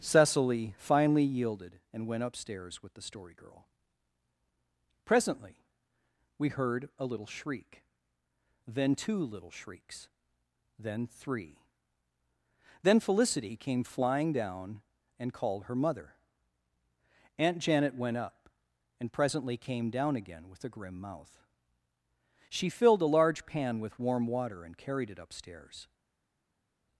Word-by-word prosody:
Cecily 130 -9 +5
finally 150 0 +5
yielded 110 -9 -2
and 110 0 -7
went 115 +1 -3
upstairs 95 -8 -8
with - - -20
the - - -16
Story - - -12
Girl. - - -24 1.4
Presently - - +2 0.8
we 145 0 +1
heard 130 0 -2
a 135 - -4
little 110 -5 -6
shriek - - -9 0.8
then 135 +4 +1
two 205 +4 -2
little 105 - -10
shrieks 60 0 -15 0.7
then 110 +2 -5
three. 115 - -8 1.2
Then 200 +6 +8
Felicity 220 - +2
came 125 +2 -2
flying 135 +6 0
down 105 -3 -5 0.3
and 125 0 -6
called 95 0 -4
her 125 - -7
mother. 155 +5 -1 1.2
Aunt 170 +3 +3
Janet 145 -4 +3
went 120 -2 -3
up 120 - -8 0.5
and 120 -2 -6
presently 140 -4 0
came 120 -1 -4
down 135 +4 0
again 90 -6 -11
with 95 -1 -21
a 130 - -6
grim 95 -5 -13
mouth. 95 -5 -14 1.1
She 180 - -1
filled 225 -1 +7
a 155 0 +4
large 160 -1 +5
pan 125 -7 -3
with 110 -2 -9
warm 125 -1 0
water 120 -7 -4
and 85 +1 -18
carried 135 -4 -4
it 95 - -15
upstairs. 85 - -15
125 Hz, 125 wpm, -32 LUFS, 105-145 Hz, 1.4 s, Then